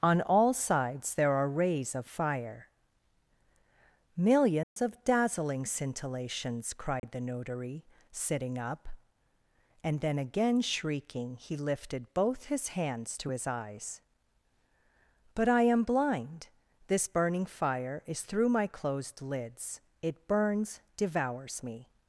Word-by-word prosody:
On 170 +1 +7
all 210 +8 +7
sides, 150 - +1
there 145 -2 +4
are 140 0 +3
rays 150 -3 +1
of 125 -2 -6
fire 125 -8 -3 1.5
millions 215 - +4
of 240 0 -1
dazzling 180 - +2
scintillations!" 130 -4 -4
cried 125 -4 -5
the 125 - -7
notary, 125 +3 -7 0.3
sitting 130 -5 -2
up. 120 -1 -6 0.9
And 150 -2 -1
then 150 -2 0
again 220 - +2
shrieking, 140 - -2
he 160 +7 -7
lifted 140 -4 -4
both 220 +8 +1
his 285 -2 -1
hands 135 -10 -3
to 135 - -5
his 130 -2 -3
eyes: 110 -2 -6 1.3
"But 225 +1 +3
I 240 -1 +7
am 235 0 +6
blind; 220 - 0 0.4
this 195 0 +3
burning 170 +2 +1
fire 130 -3 -2
is 160 -2 -4
through 225 +4 +2
my 225 -4 +4
closed 140 -7 -5
lids, 130 -3 -6 0.2
it 165 0 -5
burns 210 +1 +1 0.2
devours 130 - -2
me! 120 0 -10
150 Hz, 120 wpm, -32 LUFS, 125-205 Hz, 1.5 s, On